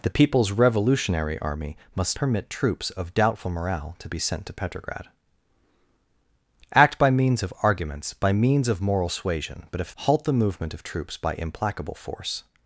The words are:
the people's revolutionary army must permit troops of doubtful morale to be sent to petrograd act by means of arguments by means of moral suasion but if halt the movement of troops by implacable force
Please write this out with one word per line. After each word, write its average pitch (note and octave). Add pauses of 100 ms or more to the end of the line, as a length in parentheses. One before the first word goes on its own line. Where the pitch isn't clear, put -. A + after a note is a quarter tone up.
the -
people's B2+
revolutionary G#2
army D2+ (180)
must -
permit B2
troops -
of F2
doubtful G#2+
morale E2+
to -
be E2
sent -
to -
petrograd - (1700)
act C#3+
by C#3
means C3
of F#2 (100)
arguments E2
by G2
means B2+
of F#2+
moral G2
suasion -
but F2
if -
halt D3
the D3
movement G2
of -
troops -
by D#2+
implacable E2
force - (220)